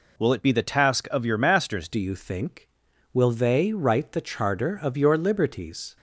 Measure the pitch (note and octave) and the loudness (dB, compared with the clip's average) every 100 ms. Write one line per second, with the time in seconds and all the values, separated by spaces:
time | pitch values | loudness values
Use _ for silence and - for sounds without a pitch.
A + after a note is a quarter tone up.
0 | _ _ A2+ B2 C3+ A#2 - C#3+ C#3 B2 | _ _ 2 2 2 2 0 2 2 2
1 | - C#3 A#2 A2 C#3 F#3 - G2 E2 A2+ | -4 -4 -2 0 2 2 0 -8 -4 -6
2 | F#2+ F#2+ - F#2 A2 - _ _ _ _ | -6 -8 -8 -8 -8 -10 _ _ _ _
3 | _ B2+ B2 A#2 A#2+ C3 G3 G#3+ C3+ A2+ | _ 2 2 2 2 2 0 0 2 0
4 | - - - - G#2 F#2+ C3 G3+ D3+ C3 | 0 -8 -8 -4 -2 0 -4 -4 -6 2
5 | D3 D#3+ F3+ G#3 D3 - D#2+ E2 - - | 2 4 0 0 -2 -2 -12 -12 -16 -18